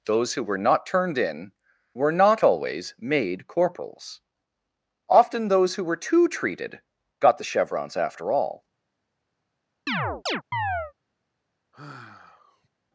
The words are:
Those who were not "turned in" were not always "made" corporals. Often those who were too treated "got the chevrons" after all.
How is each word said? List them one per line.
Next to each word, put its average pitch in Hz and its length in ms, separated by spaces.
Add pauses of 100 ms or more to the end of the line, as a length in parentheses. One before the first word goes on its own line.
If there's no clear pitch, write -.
Those 117 280
who 131 100
were 101 140
not 117 300
"turned 180 320
in" 87 320 (420)
were 143 180
not 196 320
always 80 560
"made" 113 500
corporals. - 760 (880)
Often 226 400
those 185 260
who 196 80
were 165 140
too 339 320
treated 71 500 (400)
"got 127 160
the 104 80
chevrons" 90 540
after 82 340
all. - 320 (4000)